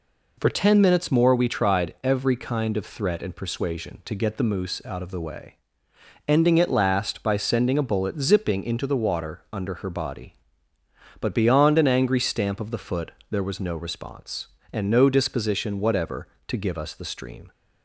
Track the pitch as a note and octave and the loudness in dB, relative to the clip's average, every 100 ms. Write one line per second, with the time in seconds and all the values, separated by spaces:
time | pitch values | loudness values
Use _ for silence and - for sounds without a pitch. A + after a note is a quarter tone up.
0 | _ _ _ _ C3 - G3+ G#3 G3 F3+ | _ _ _ _ -2 2 4 6 6 4
1 | - B2 B2 B2+ A#2+ - G#2+ F#2 F2 - | 2 4 4 4 2 0 2 2 0 -2
2 | B2+ C3 C3+ B2 - A#2 A2 G#2 - - | -2 0 0 -2 -2 -2 0 -2 -6 -4
3 | G2 E2+ F#2 - F#2 - F2+ E2+ - - | -2 -2 -6 -8 -8 -4 -2 -2 -8 -14
4 | - G2+ G#2+ - A#2 G2 F2+ - - F#2 | -8 -2 -2 0 0 0 -4 -8 -8 -8
5 | F2+ F#2 E2 - - _ _ _ _ _ | -6 -6 -6 -8 -14 _ _ _ _ _
6 | - - - D#3 E3 E3 E3+ B2 F#2+ F#2+ | -20 -10 2 4 4 4 2 2 2 2
7 | G#2+ - A2 G#2 - A#2 B2 C#3+ C3 G2 | -2 -4 -2 0 0 0 2 0 0 -2
8 | F#2+ D3+ C#3 G#3 - G2 A#2+ A#2 C3+ C3+ | -2 -2 2 2 2 -2 -2 -4 -2 0
9 | G#2+ E2 D#2 - _ G#2 F#2 F2 G2 F2 | 0 -2 -4 -10 _ -6 -6 -6 -6 -4
10 | D2+ C2+ B1 _ _ _ _ _ _ _ | -6 -8 -14 _ _ _ _ _ _ _
11 | - - G#2+ A2+ A2 C3 D3 D3+ C#3+ B2+ | -20 -6 -2 2 4 6 6 6 4 4
12 | B2+ B2+ - - G2+ G2 A2 A2 - F2 | 2 0 0 -2 -2 -2 -6 -8 -4 -6
13 | E2 _ _ G2+ G2 F#2 F#2 E2 E2 - | -6 _ _ -4 -2 -4 -4 -4 -6 -8
14 | - - - - - _ _ G#2+ G2 A#2 | -12 -14 -12 -10 -12 _ _ -4 2 4
15 | C3+ C3+ - A#2+ G#2+ G2+ G#2+ G2+ G#2+ G#2 | 6 4 0 -2 -2 -2 -4 -2 0 0
16 | E2 C2 - _ - A2 F#2+ D#2+ D#2 - | -2 -6 -12 _ -8 -4 -2 -4 -8 -10
17 | F2 - B1 A1+ G2 _ _ _ | -10 -10 -12 -14 -18 _ _ _